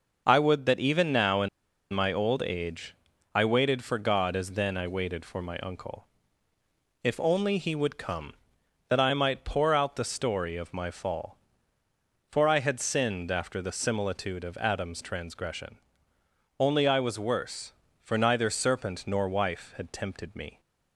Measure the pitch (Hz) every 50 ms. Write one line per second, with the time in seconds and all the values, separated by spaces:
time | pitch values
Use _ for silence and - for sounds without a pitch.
0 | _ _ _ _ _ 107 123 143 151 151 151 143 131 131 131 - 127 135 151 170
1 | 180 160 139 120 107 98 98 98 101 98 _ _ _ _ _ _ _ _ 98 98
2 | 95 95 87 98 104 110 127 139 - - 90 87 85 85 82 - - - - _
3 | _ _ _ _ _ _ _ 104 107 110 117 123 135 139 135 127 120 - 127 110
4 | 101 113 104 98 92 90 90 95 92 95 92 104 101 98 95 92 90 87 92 95
5 | 92 90 87 82 - - - 92 90 87 87 - - 95 90 - - - - -
6 | - _ _ _ _ _ _ _ _ _ _ _ _ _ _ _ _ _ _ _
7 | - 123 - - - 160 175 190 202 202 202 185 - 170 160 147 143 147 - -
8 | - - 90 80 76 - - _ _ _ _ _ _ _ _ _ _ _ 127 131
9 | 131 131 139 143 139 135 131 117 _ - - 147 147 160 156 143 143 139 - 131
10 | 117 - - - - 123 104 95 87 85 85 85 85 - - 90 90 87 - -
11 | - 95 85 80 - 104 - _ _ _ _ _ _ _ _ _ _ _ _ _
12 | _ _ _ _ _ _ - 147 151 151 156 147 120 143 131 123 - - - 143
13 | 131 113 98 90 87 85 92 90 85 - - 98 87 92 - - - 123 113 107
14 | 101 98 90 - - 101 92 90 82 87 85 - - 110 101 92 90 85 82 -
15 | - - 98 87 85 82 - - 90 82 - - - - - _ _ _ _ _
16 | _ _ _ _ _ _ _ _ _ _ _ _ 131 139 147 151 143 139 135 135
17 | 127 120 104 110 104 117 120 95 64 - - - - - _ _ _ _ _ _
18 | _ - 117 110 113 117 120 117 117 107 - - - 131 131 - - 101 90 -
19 | - 98 101 98 98 95 95 101 101 92 85 - - - - - 95 - - -
20 | - 98 92 - - 82 - - 76 78 - _ _ _ _ _ _ _ _